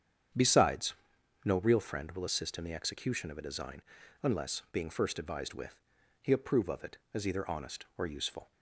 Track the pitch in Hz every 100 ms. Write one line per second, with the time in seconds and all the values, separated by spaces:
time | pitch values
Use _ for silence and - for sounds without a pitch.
0 | _ _ _ 127 127 143 82 69 - -
1 | _ _ _ _ 104 92 107 117 - 71
2 | 73 90 90 - 82 - 85 82 - -
3 | 127 117 82 76 73 69 67 71 _ -
4 | - _ - 92 69 - - - 82 -
5 | 101 - 80 76 69 - 65 - _ _
6 | _ _ - 131 - 135 87 71 80 -
7 | _ 110 101 92 - 80 65 - - -
8 | 87 71 - - - _